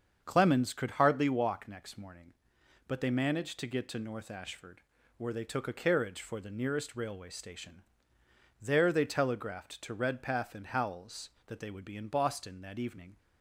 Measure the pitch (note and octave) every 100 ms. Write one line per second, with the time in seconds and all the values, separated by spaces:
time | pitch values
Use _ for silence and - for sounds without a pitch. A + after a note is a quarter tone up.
0 | _ _ - E3+ F#3 B2+ B2 - C3 -
1 | C#3+ C#3 C#3+ B2 A#2 G2 - F#2+ - -
2 | F#2+ F2 E2+ _ _ _ _ _ - C3
3 | B2+ B2 C#3 D#3+ E3+ - B2 B2+ A#2+ A#2+
4 | A2 A2 - G2+ F2+ - F2+ - _ _
5 | _ _ A#2+ A2+ A2+ C3+ B2 - E3 E3+
6 | G#2+ F#2 - A2+ G2 G#2 B2+ D3 D3 B2
7 | A2+ F#2+ F2 - - F2 F2 E2+ _ _
8 | _ _ _ _ _ _ G#2+ D3 F3 D#3
9 | C#3+ - C3+ A2+ G#2+ F#2 - - - G#2+
10 | B2+ B2+ - B2 A2+ G#2 F#2+ B2 A2+ F2
11 | G#2 - - _ - A2+ G#2+ G2 F#2+ G#2
12 | G#2+ C#3+ C#3 - G2+ F#2 F#2+ G#2 A#2+ F#2+
13 | F2+ G#2 _ _